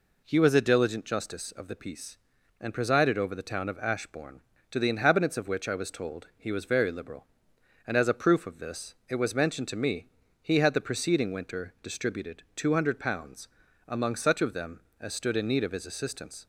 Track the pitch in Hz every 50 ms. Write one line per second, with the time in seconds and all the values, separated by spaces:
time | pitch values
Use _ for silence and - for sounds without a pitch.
0 | _ _ _ _ _ - - 156 160 147 135 143 113 120 123 123 123 110 110 110
1 | - - 117 107 - - 90 82 - - - - 95 95 104 _ - 98 80 -
2 | - - - _ _ _ _ _ _ _ _ _ 107 113 - 123 120 110 131 143
3 | 151 139 110 104 98 92 95 92 - - 107 98 95 101 95 85 - 113 110 -
4 | - - - 80 76 69 67 - _ _ _ _ _ _ - 123 117 120 113 107
5 | 117 143 165 190 180 156 - 120 98 98 95 92 - 113 101 92 95 - - -
6 | 92 80 76 85 - - _ _ - 113 104 98 92 - 123 127 113 90 85 90
7 | 80 - 71 69 _ _ _ _ _ _ _ _ _ _ _ _ _ - 113 123
8 | 120 120 113 - - 170 175 - - 95 82 82 82 80 87 - - - - _
9 | _ _ 127 120 123 113 107 127 147 160 - - 127 - - 104 131 143 101 -
10 | - _ _ _ _ _ _ _ _ - 160 151 151 151 143 139 - - 123 -
11 | - 165 175 151 120 98 92 95 90 - - 92 90 87 _ _ - 98 - -
12 | - 120 101 104 85 85 80 - - _ _ - - 151 156 165 156 147 123 -
13 | - 131 104 85 78 69 64 - - _ _ _ _ _ _ _ _ - 120 117
14 | 120 117 117 - - 151 160 - 165 117 - 92 85 82 82 - _ _ _ _
15 | - 107 - - - 123 110 113 104 110 127 135 110 87 92 90 - 87 - -
16 | 139 131 - - 85 67 - - -